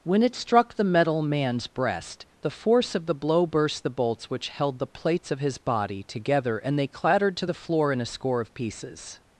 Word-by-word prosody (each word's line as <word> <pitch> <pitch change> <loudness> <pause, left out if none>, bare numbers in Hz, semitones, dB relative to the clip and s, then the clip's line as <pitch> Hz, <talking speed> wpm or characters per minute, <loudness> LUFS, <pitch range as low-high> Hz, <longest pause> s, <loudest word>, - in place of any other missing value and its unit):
When 195 +7 +4
it 250 0 +2
struck 235 0 +4
the 220 - +1
metal 170 -4 +4
man's 140 -6 -1
breast, - - -4 0.2
the 155 - -1
force 230 +8 +2
of 185 -5 -2
the 170 - 0
blow 160 +4 +2
burst 155 -2 0
the 150 - -2
bolts 120 -3 -3
which 130 - -4
held 140 -4 -2
the 135 - -3
plates 165 +2 -3
of 145 - -2
his 140 -3 -2
body 100 -3 -2
together 120 0 -1
and 140 +5 -1
they 140 - +2
clattered 200 +7 +2
to 185 - -2
the 175 - -2
floor 155 -5 0
in 125 - -2
a - - -4
score 125 +1 -2
of 110 - -12
pieces. 115 -6 -9
145 Hz, 215 wpm, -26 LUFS, 125-170 Hz, 0.2 s, When